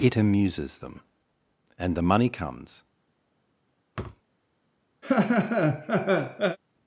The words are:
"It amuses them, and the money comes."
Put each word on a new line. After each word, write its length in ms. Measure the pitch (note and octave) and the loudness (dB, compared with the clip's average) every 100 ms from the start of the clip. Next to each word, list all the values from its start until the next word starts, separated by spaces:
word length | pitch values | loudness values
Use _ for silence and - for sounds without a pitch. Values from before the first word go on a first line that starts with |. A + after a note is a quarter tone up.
"It 160 | B2 A#2 | 4 4
amuses 600 | G#2+ G2+ G2 E2 C#2 - | 4 4 2 -2 -10 -12
them, 220 | C2+ - _ _ _ _ _ _ _ - | -18 -18 _ _ _ _ _ _ _ -6
and 180 | F2+ | -4
the 60 | E2 | 0
money 260 | F2 G#2 A#2+ | 2 4 2
comes." 540 | - D#2 B1 - - _ _ _ _ _ _ _ _ _ _ _ - - - _ _ _ _ _ _ _ _ - B3+ F#3+ A#3 - A3+ D#3 - - G#3 - F3 C3 - D#3 E3+ _ _ | -2 -8 -10 -18 -20 _ _ _ _ _ _ _ _ _ _ _ -12 -12 -16 _ _ _ _ _ _ _ _ 0 2 4 2 2 0 0 0 -2 -2 0 -2 -2 -4 -4 -4 _ _